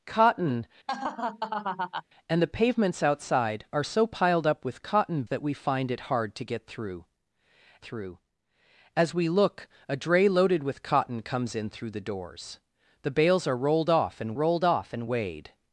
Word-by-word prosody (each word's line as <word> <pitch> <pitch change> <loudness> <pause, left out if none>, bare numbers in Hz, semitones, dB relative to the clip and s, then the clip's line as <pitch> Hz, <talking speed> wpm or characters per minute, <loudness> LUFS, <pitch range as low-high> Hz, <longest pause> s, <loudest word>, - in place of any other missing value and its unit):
cotton, 175 - +3 1.6
and 165 +1 +2
the 160 - +1
pavements 220 -8 +2
outside 125 -7 +1
are 145 -1 0
so 220 +10 +2
piled 175 -6 +2
up 150 -3 +1
with 130 +2 -7
cotton 170 -10 +1
that 105 - -4
we 145 -1 -1
find 130 -2 -2
it 120 - -7
hard 110 -4 0
to 130 - -7
get 115 -1 -7
through 95 - -10 0.8
through. 95 -7 -11 0.8
As 170 0 +3
we 175 -2 +1
look, 195 +1 +2 0.2
a 140 - -2
dray 175 +8 +5
loaded 185 -4 +4
with 135 -1 -5
cotton 120 -3 0
comes 125 +1 -4
in 110 -1 -4
through 115 +1 -10
the 105 - -7
doors. 95 -3 -10 0.4
The 145 - -2
bales 165 +4 +4
are 130 -2 +1
rolled 155 +5 +2
off 165 -1 +3
and 110 0 -6
rolled 165 +4 +1
off 170 -7 +2
and 115 0 -6
weighed. 100 - -4
145 Hz, 165 wpm, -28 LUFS, 115-170 Hz, 1.6 s, dray